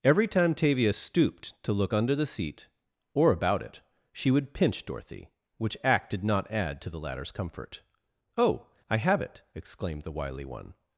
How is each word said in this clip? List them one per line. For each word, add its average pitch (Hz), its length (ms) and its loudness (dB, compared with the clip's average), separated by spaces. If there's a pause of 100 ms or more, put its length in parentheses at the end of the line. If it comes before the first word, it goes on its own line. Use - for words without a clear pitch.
Every 180 240 6
time 175 280 2
Tavia 127 380 4
stooped - 680 0
to - 120 0
look 98 200 0
under 117 220 2
the 147 120 -2
seat, - 420 -6 (460)
or 147 180 4
about 92 300 0
it, - 180 -16 (320)
she - 180 0
would 139 220 0
pinch - 320 0
Dorothy, - 460 -12 (260)
which 110 260 -2
act 127 280 2
did 95 120 -4
not 104 280 0
add 87 320 -4
to - 60 -8
the 80 120 -8
latter's 67 320 -8
comfort. - 500 -10 (540)
"Oh, 233 300 0 (220)
I 110 100 0
have 185 220 2
it," - 220 -10 (120)
exclaimed 82 480 -8
the 80 100 -10
wily 69 320 -6
one. 55 300 -12 (240)